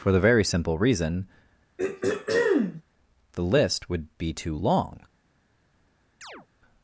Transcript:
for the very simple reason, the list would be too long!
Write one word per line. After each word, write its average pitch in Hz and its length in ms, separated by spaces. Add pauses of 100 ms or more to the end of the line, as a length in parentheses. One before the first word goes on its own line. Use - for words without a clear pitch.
for 98 100
the 92 160
very 117 160
simple 82 360
reason, 90 480 (2000)
the 90 100
list 101 440
would 82 200 (100)
be 82 160
too 78 240
long! 135 420 (1800)